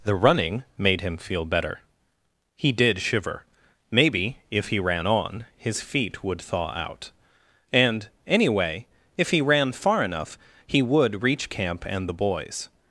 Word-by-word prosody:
The 105 -1 +1
running 100 +5 +3
made 95 -3 +3
him 90 -4 -5
feel 90 -2 -5
better. 80 - -2 0.7
He 145 - +2
did 115 -5 +4
shiver. - - -2 0.5
Maybe, 110 +9 +4
if 105 -2 -1
he 110 - 0
ran 90 -2 -1
on, 110 +1 0
his 115 -3 -4
feet - - -3
would - - -4
thaw - - -4
out; - - -8 0.6
and, 115 -4 +4 0.2
anyway, 110 - +2 0.3
if 175 - +2
he 175 -4 +5
ran 140 -2 +4
far - - +2
enough, - - -6 0.3
he 140 - +3
would 120 -6 +2
reach 130 0 +1
camp 90 -5 -5
and 95 -2 -5
the - - -4
boys. 95 +2 -4
105 Hz, 155 wpm, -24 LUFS, 95-125 Hz, 0.7 s, he